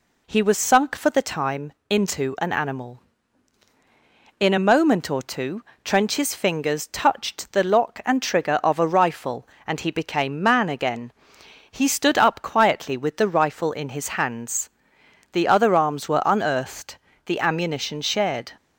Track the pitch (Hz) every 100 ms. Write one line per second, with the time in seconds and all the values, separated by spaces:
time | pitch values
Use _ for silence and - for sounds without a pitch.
0 | _ _ _ 214 208 208 - 254 285 -
1 | 302 277 - 160 135 143 147 _ _ 208
2 | 196 - 135 - 175 131 147 135 120 123
3 | _ _ _ _ _ _ _ _ _ _
4 | _ _ _ _ 196 190 190 262 320 196
5 | - 135 - - 131 202 _ _ - 196
6 | 208 - 285 - 190 160 147 151 - -
7 | 277 - - - - 196 185 214 233 -
8 | - 262 - 180 151 147 160 156 165 185
9 | 175 - 135 117 - _ - 160 165 160
10 | - 151 135 143 208 247 190 139 131 117
11 | 120 _ _ - - - _ - 269 -
12 | 285 302 220 - - 226 220 135 - 131
13 | 147 - 208 165 151 - 165 143 143 139
14 | - - 139 117 117 - - _ _ _
15 | _ _ _ 175 170 196 226 175 151 147
16 | - 151 - 202 151 135 131 - - -
17 | _ _ - 175 165 160 170 143 - 151
18 | - 208 196 127 - - _